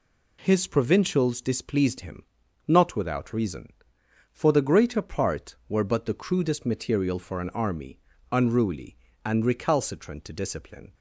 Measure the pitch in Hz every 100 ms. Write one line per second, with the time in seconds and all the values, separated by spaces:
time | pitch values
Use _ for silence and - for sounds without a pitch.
0 | _ _ _ _ - 190 - 147 123 190
1 | 185 143 127 120 - 127 - 143 135 -
2 | 87 - _ _ _ _ - 165 170 113
3 | 85 73 - 110 107 73 53 _ _ _
4 | _ _ _ - 156 147 139 180 240 220
5 | - - 110 73 - - _ 107 98 113
6 | - 98 - 185 160 147 123 107 - 107
7 | 92 90 - 92 90 117 110 82 67 -
8 | _ _ _ 123 123 120 104 73 60 _
9 | _ _ 110 110 117 120 - 147 - 95
10 | - 73 - 80 98 80 - - - _